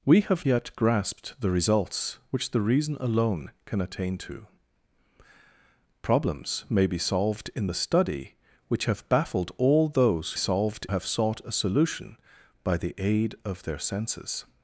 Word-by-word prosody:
We 160 +9 +8
have 190 -7 -1
yet 125 -3 +2
grasped 110 -3 0
the 95 - +1
results 90 +2 +1
which - - -2
the 120 - +2
reason 145 +7 +2
alone 115 - 0
can 100 - -2
attain 95 0 -4
to. - - -11 1.6
Problems - - 0
may 95 -1 +4
be 90 -2 -2
solved 105 +5 0
in 100 -4 -2
the 90 - -3
study 70 -1 0 0.3
which - - 0
have - - -2
baffled 90 -2 +1
all 150 +5 +5
those 120 - +2
solved 105 +3 0
have 95 -1 -2
sought 110 0 0
a 120 - -10
solution 125 - +1 0.5
by 90 -2 +1
the 85 +1 -5
aid 105 +3 0
of 95 -3 -7
their 80 -3 -5
senses. 105 +3 -3
105 Hz, 150 wpm, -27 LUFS, 95-120 Hz, 1.6 s, We